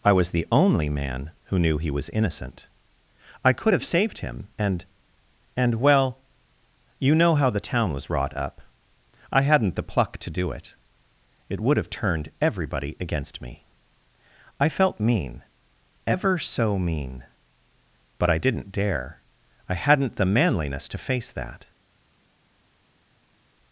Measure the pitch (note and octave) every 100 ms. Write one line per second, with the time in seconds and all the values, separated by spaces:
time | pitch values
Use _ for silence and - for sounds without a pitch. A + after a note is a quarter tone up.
0 | G#2 F#2+ F2 E2+ - B2 G3 A2 D2+ D2
1 | C#2 B1+ D2 - _ F#2+ E2 D2+ D#2+ C#2+
2 | - A2 G#2 - C2 - - _ _ _
3 | _ _ - - B2+ B2+ A3 D#3 - E3+
4 | G#3 - C2+ A#1+ - - G#2 F2 - _
5 | _ _ _ _ _ - B2 A2+ C#3 C#3
6 | C3 B2 _ _ _ _ _ _ _ _
7 | C3 D#3 E3+ D3 C3+ G2+ - A#2+ G#2 C#2
8 | - D2+ C#2 C#2+ C#2 - - _ _ _
9 | _ _ - C3+ C#3 D3+ G2+ E2+ - -
10 | F#2 - - E2 F2+ A#1 - - _ _
11 | _ _ _ _ _ F#2 A2 C3+ F2+ -
12 | G#2 E2 D2+ _ D#3 G2+ D2+ D2 C#2+ -
13 | F2 D#2 C#2 - A#1+ - _ _ _ _
14 | _ _ _ _ - _ D#3 - F#3+ -
15 | A2+ A2+ C2+ A#1 - _ _ _ _ _
16 | - F#3 G3 F3+ - - A2 G2 F2+ D#2
17 | C2 C2 - _ _ _ _ _ _ _
18 | _ _ E2+ E2 B2+ G#2 G2 G2 G2+ D2
19 | B1+ - _ _ _ _ - F2+ C#3+ D3
20 | C3+ - F#2+ G#2+ F3 G2+ D2 C#2 - -
21 | - B2+ - - A#1 - - _ _ _
22 | _ _ _ _ _ _ _ _ _ _
23 | _ _ _ _ _ _ _